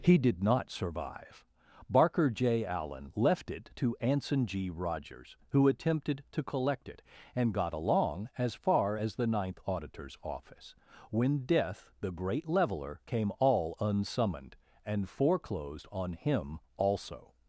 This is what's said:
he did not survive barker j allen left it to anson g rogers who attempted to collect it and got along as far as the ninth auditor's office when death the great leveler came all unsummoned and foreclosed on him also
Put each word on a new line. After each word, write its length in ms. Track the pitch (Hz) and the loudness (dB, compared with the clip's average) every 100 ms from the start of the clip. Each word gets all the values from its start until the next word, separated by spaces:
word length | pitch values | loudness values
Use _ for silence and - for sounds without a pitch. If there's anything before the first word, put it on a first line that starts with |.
he 140 | - 175 | 8 6
did 260 | 120 87 | 6 4
not 280 | 98 123 - | 2 2 0
survive 720 | - 90 80 69 - - - _ _ _ - - | -6 -4 -4 -6 -8 -16 -20 _ _ _ -20 2
barker 400 | 127 165 - 147 | 4 4 4 2
j 360 | 110 127 117 | 2 2 2
allen 460 | 98 90 76 67 71 | 0 -4 -4 -8 -8
left 360 | 104 127 180 - | 2 2 2 -4
it 180 | 82 - | -10 -10
to 220 | - 123 117 | -4 -2 0
anson 480 | 120 143 - 139 117 | 0 0 0 0 0
g 220 | 98 92 | -2 -4
rogers 640 | 82 90 80 71 62 62 - - | -4 -4 -4 -8 -16 -18 -20 0
who 180 | 139 139 | 4 4
attempted 560 | 135 165 156 - 143 - | 4 0 0 -2 -6 -6
to 100 | - | -6
collect 460 | - 139 131 135 - | -4 -2 -2 -4 -8
it 140 | - _ - - | -16 _ -20 -8
and 180 | 123 120 | 0 0
got 200 | 98 85 | 2 0
along 560 | 78 85 185 117 78 107 - | 0 0 2 0 -4 -8 -4
as 180 | 123 | -4
far 420 | - - 160 101 104 | -2 2 2 2 0
as 200 | 110 - | -4 0
the 100 | 117 | 0
ninth 320 | 110 92 87 - | 0 -2 -6 -4
auditor's 500 | 90 76 - 69 - | -4 -6 -12 -14 -10
office 540 | - 69 - - - - _ - - | -8 -8 -12 -20 -20 -20 _ -20 -6
when 360 | 107 127 143 127 | 0 2 0 2
death 440 | 165 87 - - _ | 2 2 -6 -14 _
the 120 | 95 | -6
great 360 | 87 92 113 156 | -4 -2 -2 0
leveler 540 | 180 156 85 69 76 - | 0 0 -2 -8 -12 -6
came 260 | 120 104 - | -2 -2 2
all 360 | 135 107 80 82 | 2 4 0 -2
unsummoned 760 | 107 101 101 - 110 73 65 - _ _ 107 | 0 0 0 0 -2 -2 -12 -20 _ _ -6
and 240 | 104 95 | -4 -6
foreclosed 760 | - 139 180 - 95 71 78 - | 0 2 2 -2 -6 -6 -10 -8
on 220 | 95 90 | -6 -4
him 460 | 85 147 131 71 78 _ - | -4 -2 -2 -4 -10 _ -2
also 560 | 98 101 - 67 - _ | 0 0 -6 -14 -16 _